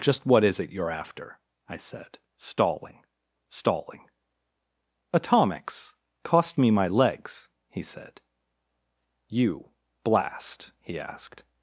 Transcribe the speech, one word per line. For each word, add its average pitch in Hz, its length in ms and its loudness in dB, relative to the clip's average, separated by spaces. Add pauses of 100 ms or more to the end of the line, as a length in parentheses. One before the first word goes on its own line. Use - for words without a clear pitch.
"Just - 240 0
what 120 180 6
is 101 160 2
it 90 120 -6
you're 90 180 -4
after?" - 500 -10 (300)
I - 80 -10
said, - 400 -12 (180)
stalling, - 680 -4 (420)
stalling. - 600 -4 (1040)
"Atomics 160 800 0 (300)
cost - 340 2
me 123 140 6
my 98 160 4
legs," 101 640 -2 (180)
he - 140 -8
said. - 380 -16 (1040)
"You 110 440 -2 (340)
Blast?" - 760 -2
he 85 220 -10
asked. - 420 -14 (200)